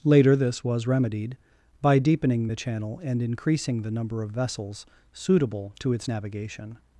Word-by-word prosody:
Later 140 -3 +8
this 125 -3 -1
was 120 -1 -2
remedied, 125 -2 0 0.4
by 140 -1 +6
deepening 130 -6 +2
the 115 0 -3
channel 110 - -6
and 125 -3 -2
increasing 120 0 -1
the 110 0 -6
number 115 0 -4
of 105 - -7
vessels 105 -3 -5 0.3
suitable 110 - 0
to 130 - -1
its 115 -1 -3
navigation. 105 0 -8
120 Hz, 155 wpm, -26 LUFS, 110-130 Hz, 0.4 s, Later